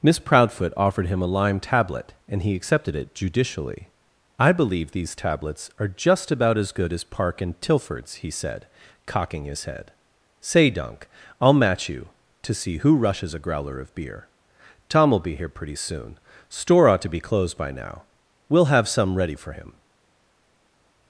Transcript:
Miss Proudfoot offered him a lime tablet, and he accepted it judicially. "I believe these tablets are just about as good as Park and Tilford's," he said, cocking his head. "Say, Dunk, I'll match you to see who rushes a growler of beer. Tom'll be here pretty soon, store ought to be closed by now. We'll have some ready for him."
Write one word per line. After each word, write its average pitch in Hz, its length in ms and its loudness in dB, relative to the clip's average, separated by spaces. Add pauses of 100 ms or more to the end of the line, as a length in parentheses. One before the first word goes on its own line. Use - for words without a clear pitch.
Miss 160 140 6
Proudfoot 117 580 2
offered 98 320 0
him 92 140 -2
a 90 60 0
lime 98 320 0
tablet, 95 560 -2 (120)
and 101 140 -4
he 98 140 0
accepted 92 400 -2
it 69 180 -8
judicially. 87 800 -4 (480)
"I 131 120 6
believe 95 420 0
these 87 200 -4
tablets 76 640 -6
are 104 100 -2
just 165 440 0
about 117 260 2
as 104 140 -2
good 87 200 -2
as 85 120 -6
Park - 360 -4
and 87 220 -6
Tilford's," 76 540 -4
he - 160 -10
said, - 360 -8 (380)
cocking 87 400 -4
his 71 200 -10
head. - 260 -12 (480)
"Say, 156 320 4
Dunk, 67 360 -10 (320)
I'll 131 140 6
match 110 340 2
you 67 220 -10 (320)
to - 140 -4
see 85 220 -6
who 147 200 4
rushes 98 380 -2
a 80 40 -10
growler 73 400 -6
of 67 140 -14
beer. 60 360 -12 (600)
Tom'll 147 320 4
be 80 140 -6
here 82 140 -8
pretty 73 260 -12
soon, 65 440 -10 (300)
store 175 400 6
ought 92 140 4
to 82 120 -6
be 87 40 -4
closed 92 360 -2
by 73 160 -6
now. 57 340 -14 (440)
We'll 147 240 4
have 117 160 4
some 95 240 0
ready 90 220 -2
for 69 180 -14
him." - 220 -18 (1300)